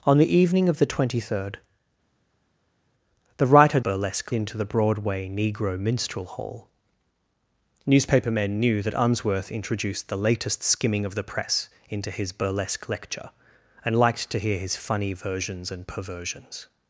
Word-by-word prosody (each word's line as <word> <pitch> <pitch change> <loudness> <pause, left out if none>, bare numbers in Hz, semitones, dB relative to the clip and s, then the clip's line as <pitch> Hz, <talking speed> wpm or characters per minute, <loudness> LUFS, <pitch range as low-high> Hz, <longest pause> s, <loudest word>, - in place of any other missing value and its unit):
On 140 0 +6
the 155 +3 +6
evening 180 +1 +5
of 170 -4 +1
the 145 - +5
twenty 125 -3 -1
third, 100 -2 -5 1.8
the 140 - +3
writer 145 +1 +9
burlesque 100 0 -3
into 110 -1 -3
the 110 - -2
Broadway 105 -3 -1
negro 105 -2 -2
minstrel 115 +4 -2
hall. - - -11 1.2
Newspaper 135 -3 +4
men 105 -1 -1
knew 115 -4 +2
that 110 - -3
Unsworth 110 -5 0
introduced 105 -2 -4
the 100 - -3
latest 110 +3 0
skimming 105 -1 +2
of 95 - -8
the 105 -2 -4
press - - -2 0.2
into 105 -1 -6
his 95 -4 -6
burlesque 95 -1 -3
lecture - - -7 0.5
and 115 0 0
liked 120 -1 +3
to 115 - -2
hear 105 -2 -1
his 95 +2 -3
funny 100 -3 -3
versions 95 0 -6
and 90 0 -11
perversions. 90 -3 -9
105 Hz, 145 wpm, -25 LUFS, 100-120 Hz, 1.8 s, writer